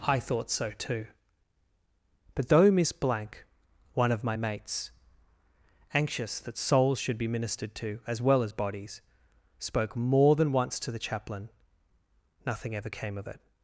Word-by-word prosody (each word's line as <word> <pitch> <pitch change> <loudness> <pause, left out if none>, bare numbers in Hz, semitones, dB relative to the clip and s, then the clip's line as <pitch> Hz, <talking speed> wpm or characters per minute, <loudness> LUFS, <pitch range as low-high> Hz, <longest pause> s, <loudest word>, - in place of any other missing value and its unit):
I 140 -2 +3
thought 120 -1 -3
so 110 - -1
too; 110 +1 -5 1.3
but 130 -2 -3
though 175 +7 +9
Miss 175 -5 +4
Blank, 110 -5 -3 0.5
one 120 -1 +3
of 115 -3 -1
my 110 -2 -1
mates, 110 -2 -4 1.0
anxious 145 -7 0
that 120 - -12
souls 135 -1 +4
should 125 -4 -2
be 115 - -2
ministered 115 -2 -4
to, 110 0 -7
as 120 0 -4
well 135 0 +5
as 105 -2 -6
bodies, 100 0 -6 0.6
spoke 110 0 -2
more 135 +5 +6
than 155 -2 +2
once 130 -1 +1
to 125 - -4
the 115 - -7
Chaplain, 105 -1 -7 1.0
nothing 110 - -5
ever 105 +1 -7
came 105 0 -7
of 100 - -9
it. - - -12
115 Hz, 155 wpm, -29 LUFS, 110-130 Hz, 1.3 s, though